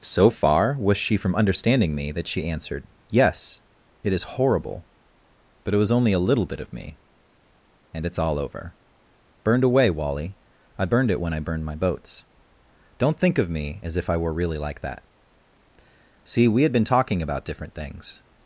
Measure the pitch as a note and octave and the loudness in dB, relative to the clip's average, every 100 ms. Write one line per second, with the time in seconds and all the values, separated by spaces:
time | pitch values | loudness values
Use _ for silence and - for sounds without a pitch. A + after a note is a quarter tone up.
0 | - - G#2 - D2+ D2+ A2 C#3+ G2+ G2+ | 0 6 6 6 2 4 2 0 0 0
1 | - G#2 F#2+ F2+ G#2 F#2 A2 C3 F2 D2 | 0 0 0 2 2 2 2 2 2 -2
2 | C#2+ D#2 E2 F#2 E2+ D#2 - C#2 - _ | -4 -6 -4 -4 -4 -6 -6 -8 -10 _
3 | _ A2 A#2+ - - - _ _ _ _ | _ 2 4 2 -12 -14 _ _ _ _
4 | G2+ F#2 - - C3+ F#2 - G2 - _ | -2 -2 -4 -2 0 0 -2 -12 -14 _
5 | _ _ _ _ _ _ - G#2 G2+ A#2+ | _ _ _ _ _ _ -2 2 2 4
6 | A#2+ F#2 F#2 C3 F2+ - - A#1 - - | 4 2 2 2 0 -6 -10 -12 -14 -18
7 | _ _ _ _ _ _ _ _ _ D#2+ | _ _ _ _ _ _ _ _ _ -6
8 | E2 F2 D#2+ D2 C#2 - E2+ - _ _ | -4 -2 -2 0 -4 -8 -14 -18 _ _
9 | _ _ _ _ - B2 B2+ B2+ A#2 D#2 | _ _ _ _ 0 2 4 4 4 2
10 | D2 C#2+ E2+ - _ _ _ - F#2 A#2+ | -2 -4 -6 -10 _ _ _ -6 0 2
11 | B2+ F2+ E2 D#2 D2+ D#2+ D#2 D2+ F2+ D#2 | 2 0 -2 -4 -4 -4 -6 -2 -2 -2
12 | - - _ _ _ _ _ _ _ _ | -8 -14 _ _ _ _ _ _ _ _
13 | C#3 D#3 F#3 F3+ F2+ D#2+ D2 D2+ E2+ E2 | -2 2 2 2 0 -2 -4 -6 -4 -4
14 | E2+ E2+ E2 D#2+ F2 D#2 D2 C#2+ C#2 - | 0 0 0 -2 -2 -2 -6 -6 -10 -10
15 | _ _ _ _ _ _ _ _ _ _ | _ _ _ _ _ _ _ _ _ _
16 | _ _ - - A#2+ A2 D3 A#2+ G#2+ B2+ | _ _ -4 2 4 4 2 2 2 2
17 | B2+ F2+ D2+ C#2+ - D2 D2+ - D2 D#2 | 2 -2 -2 -4 -6 -10 -10 -10 -12 -12
18 | - - _ _ | -14 -18 _ _